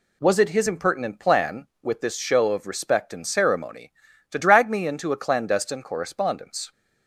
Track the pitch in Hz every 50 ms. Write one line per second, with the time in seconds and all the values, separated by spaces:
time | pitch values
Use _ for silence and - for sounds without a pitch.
0 | _ _ _ _ 147 185 190 196 208 160 165 220 214 214 185 160 - 185 - 135
1 | 123 110 101 _ - 185 156 107 82 73 90 123 - _ _ _ _ 120 113 -
2 | - 117 - - - - 131 127 113 107 104 98 - 98 - - - - 127 107
3 | - _ - 87 82 - - 202 196 151 101 85 73 57 55 60 - - _ _
4 | _ _ _ _ _ _ - 143 156 185 202 226 247 220 220 202 180 151 143 143
5 | - 160 139 139 - - 135 123 117 104 101 101 - - 143 131 - - 95 82
6 | 87 - - - 196 175 117 - - - - - - - _ _ _ _ _ _
7 | _